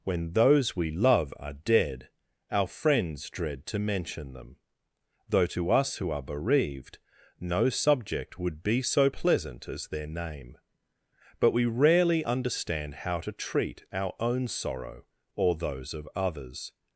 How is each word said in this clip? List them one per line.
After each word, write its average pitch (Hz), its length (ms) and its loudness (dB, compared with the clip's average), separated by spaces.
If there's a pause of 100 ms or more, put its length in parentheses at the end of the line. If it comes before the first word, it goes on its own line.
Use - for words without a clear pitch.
When 85 300 0
those 127 420 4
we 82 160 0
love 90 460 4
are 71 160 -10
dead, 76 560 2 (400)
our 101 180 2
friends 95 640 0
dread 73 380 -6
to 104 120 -2
mention 90 540 -4
them, 62 240 -14 (720)
though 98 180 6
to 87 220 -2
us 127 280 2
who 90 140 -2
are 73 120 -4
bereaved 73 760 -2 (400)
no 90 300 2
subject 123 680 0
would 85 240 -4
be 120 200 0
so 139 280 2
pleasant 92 640 -2
as 71 180 -8
their 76 200 -4
name. 78 500 -8 (840)
But 117 140 4
we 120 120 2
rarely 160 600 4
understand 85 720 -2
how 87 260 -2
to - 100 -6
treat - 520 -4 (100)
our 98 260 -2
own 123 280 0
sorrow 62 580 -6 (300)
or 90 200 4
those 71 380 -4
of 76 220 -8
others. 78 580 -4 (240)